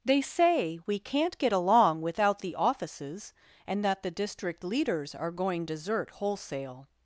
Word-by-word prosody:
They 270 +1 +4
say 315 - +2
we 205 -1 -1
can't 295 - -1
get 255 -7 +2
along 190 -3 +6
without 200 +5 +1
the 185 -4 -7
offices 180 - -3 0.3
and 200 +2 -2
that 195 -1 +1
the 185 - -4
district 180 -2 -5
leaders 180 - -1
are 165 +2 -5
going' 175 -1 -2
desert 160 +8 -3
wholesale. 140 -10 -6
190 Hz, 155 wpm, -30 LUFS, 165-215 Hz, 0.3 s, along